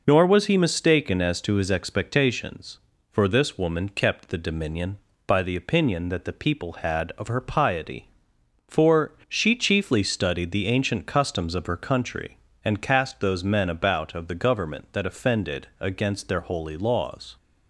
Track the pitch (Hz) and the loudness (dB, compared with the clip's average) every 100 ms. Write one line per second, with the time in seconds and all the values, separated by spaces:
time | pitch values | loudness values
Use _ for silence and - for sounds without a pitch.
0 | - 147 180 208 202 190 170 - 165 156 | 6 6 8 4 4 2 2 2 4 4
1 | - 92 87 87 - 101 95 90 - 101 | 2 0 2 0 0 0 2 0 0 -4
2 | 87 143 135 - - - - - _ _ | 0 2 2 0 -10 -16 -18 -20 _ _
3 | _ - 98 117 147 - 87 85 98 - | _ 0 4 4 0 -2 -2 -2 -4 0
4 | 113 - - 90 85 80 76 80 90 101 | -2 -2 -8 -6 -4 -4 -4 -4 -4 -6
5 | _ _ - 95 92 90 - 165 147 85 | _ _ 0 0 0 -6 0 0 2 0
6 | 87 90 - - 151 147 85 - 85 80 | -4 -4 -6 -4 -4 -2 -6 -6 -4 -2
7 | 82 - 110 120 - - 135 87 76 62 | -4 -8 -6 -6 -2 0 0 0 -6 -12
8 | - _ _ _ _ _ _ - 160 160 | -14 _ _ _ _ _ _ 4 6 6
9 | 143 _ _ - 214 240 - 202 - 113 | 2 _ _ -2 0 0 2 2 2 0
10 | 95 - 92 87 87 101 98 127 135 110 | 0 0 0 0 -2 -2 0 0 0 -4
11 | - 143 139 - 85 87 87 85 - 131 | 0 0 0 -2 -4 -4 -4 -8 -2 -2
12 | 120 - - - _ _ 110 101 - 131 | -2 -8 -12 -16 _ _ -2 -2 2 2
13 | 135 - 98 92 95 104 90 82 98 85 | 0 -2 -2 0 0 0 0 0 0 0
14 | 80 87 82 87 120 113 80 71 - 104 | -4 -10 -8 -2 0 0 -4 -8 -8 -6
15 | 92 - 131 113 85 69 - _ 98 95 | -6 -2 0 0 -2 -6 -12 _ -6 -2
16 | 104 101 - 92 - 87 78 78 110 117 | -2 -2 -2 -4 -2 -6 -6 -4 -2 0
17 | 65 - - - _ _ | -2 -8 -18 -20 _ _